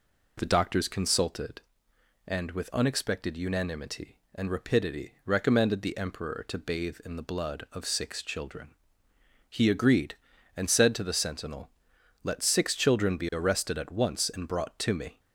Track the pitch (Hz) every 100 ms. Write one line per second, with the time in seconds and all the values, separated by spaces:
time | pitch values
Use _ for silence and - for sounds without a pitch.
0 | _ _ _ - 82 87 90 95 - -
1 | 92 - 85 - - - _ _ _ _
2 | _ _ - 95 85 90 85 - 131 135
3 | - 95 92 80 92 92 90 78 67 -
4 | - _ _ - 95 87 - 120 95 73
5 | 65 _ - 98 - 117 110 98 98 87
6 | 92 - 82 78 - 85 - 85 85 82
7 | 90 85 - 90 80 71 - 92 - -
8 | - - - - 71 - 76 _ _ _
9 | _ _ _ _ _ - 110 98 123 113
10 | 71 - _ _ _ - 92 - 117 113
11 | 90 - - 76 85 71 - _ _ _
12 | _ _ - - - - - - 143 120
13 | 101 87 85 82 90 95 - - 71 92
14 | 117 71 - - 87 90 - _ - 90
15 | 71 _ _